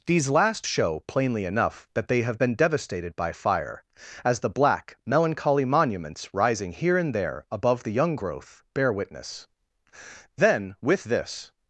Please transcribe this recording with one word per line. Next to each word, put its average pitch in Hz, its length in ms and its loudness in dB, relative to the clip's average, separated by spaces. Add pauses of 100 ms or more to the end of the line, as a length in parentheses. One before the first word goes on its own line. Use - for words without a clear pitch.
These 160 240 2
last 202 340 2
show 85 460 0
plainly 123 360 0
enough 92 480 -2
that 113 140 -2
they 123 140 2
have 113 180 -2
been 123 160 2
devastated 104 640 0
by 85 160 -2
fire, 80 520 -2 (440)
as 123 140 2
the 113 100 -2
black, 123 560 0
melancholy 147 580 2
monuments 117 680 -2
rising 98 400 0
here 180 240 0
and 156 180 0
there 73 340 -4
above 120 340 0
the 110 100 -4
young 156 200 2
growth 85 480 -8 (120)
bear 135 180 2
witness. 92 560 -8 (880)
Then, 123 460 2
with 165 240 0
this - 460 -4 (180)